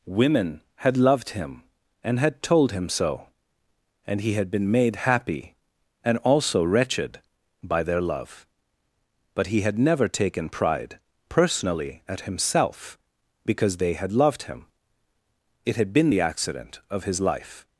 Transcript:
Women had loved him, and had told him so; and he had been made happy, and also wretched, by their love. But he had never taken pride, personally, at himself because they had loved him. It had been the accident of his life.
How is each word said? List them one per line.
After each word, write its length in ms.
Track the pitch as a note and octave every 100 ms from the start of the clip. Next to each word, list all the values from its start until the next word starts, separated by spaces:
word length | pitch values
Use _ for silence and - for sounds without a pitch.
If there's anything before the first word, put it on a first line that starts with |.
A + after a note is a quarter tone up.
Women 560 | - F#2+ C3+ C#3+ F2+ D#2 _
had 220 | _ C3+ B2+
loved 320 | B2+ C3+ -
him, 340 | G#2 D2 B1+ _ _ _ _
and 160 | G#2+ B2
had 220 | D3+ -
told 300 | - E3+ C3+
him 180 | F#2+ F2
so; 380 | - E2+ C2+ - _ _ _ _ _ _ _
and 160 | - G2+
he 120 | G#2+
had 160 | G#2 F#2
been 220 | G#2 G2
made 240 | A#2+ A#2+ G#2
happy, 580 | C3 B2 - D2 - _ _ _ _ _
and 140 | A#2 A#2
also 440 | B2 D3 - G2
wretched, 580 | E2+ G#2+ B2+ - C#2 - _ _ _ _
by 200 | F2+ E2
their 180 | E2 F2
love. 460 | F2 C#2+ A#1+ - _ _ _ _ _ _ _ _ _
But 120 | - F#2
he 140 | G#2+
had 160 | G#2 G#2
never 300 | C#3+ D#3+ G#2
taken 420 | - G2 F2+ D#2+
pride, 500 | - E2+ D2 A#1+ - _ _ _
personally, 760 | - F3 - F#2+ E2 C#2+ - -
at 140 | F#2+
himself 760 | - F#2 - E3+ G#2+ - - - _ _ _ _
because 320 | - G#2+ G#2 F2
they 160 | F2+
had 180 | E2 F#2+
loved 320 | A2+ D3 -
him. 220 | - B1 - _ _ _ _ _ _ _ _ _
It 100 | -
had 180 | A#2 G2+
been 180 | A2+ D#3+
the 140 | G2
accident 580 | E2 - - C2+ - - _
of 160 | G2
his 160 | G2 F2+
life. 460 | F#2+ C#2 - - _